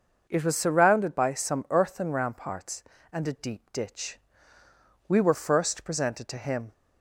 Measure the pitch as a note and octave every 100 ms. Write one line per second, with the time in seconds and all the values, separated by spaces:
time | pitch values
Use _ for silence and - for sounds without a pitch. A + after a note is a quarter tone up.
0 | _ _ _ E3 D#3+ D3+ F3 D#3+ F3 G#3+
1 | F#3 C#3 C3 C#3 - C#3 - E3 F#3 -
2 | F3 C#3 B2 A2+ - F#2+ - - _ _
3 | _ E3 D3+ C3+ B2+ G#2+ _ - G#2+ -
4 | - - _ _ _ _ _ _ _ _
5 | _ G3 F#3 D3+ - D3+ F3 - - D3+
6 | C3 A2 A#2+ B2 C#3 B2+ A2+ _ _ _